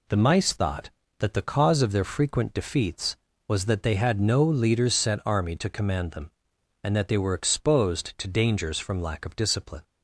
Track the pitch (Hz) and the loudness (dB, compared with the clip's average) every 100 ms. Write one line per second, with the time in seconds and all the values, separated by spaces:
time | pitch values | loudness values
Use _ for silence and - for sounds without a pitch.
0 | _ 104 117 190 - - 82 73 - _ | _ 2 4 4 2 -2 -2 -4 -12 _
1 | _ _ 107 - - 139 156 160 120 101 | _ _ -2 -2 -2 2 4 4 2 0
2 | 92 - 147 123 107 - - - 92 - | -2 -2 0 0 -2 -6 -4 -2 -2 -4
3 | - - _ _ - 104 98 107 120 101 | -8 -10 _ _ -4 -2 0 0 0 0
4 | 120 104 104 127 156 147 113 113 123 - | 0 2 2 4 2 2 2 2 2 2
5 | 113 104 - 104 85 82 101 - 101 92 | 0 -2 0 -2 -2 -6 -6 -2 -2 0
6 | 87 80 78 _ _ _ _ _ 104 104 | -4 -8 -14 _ _ _ _ _ -2 -2
7 | 98 107 95 90 - - 151 151 98 85 | 0 0 0 -2 -2 0 2 4 2 -2
8 | - - 98 95 113 104 80 78 - 95 | -8 -10 -4 0 2 0 -2 -6 -4 -4
9 | 82 78 - - 107 - - 78 _ _ | -4 -6 -10 -4 -2 -2 -6 -16 _ _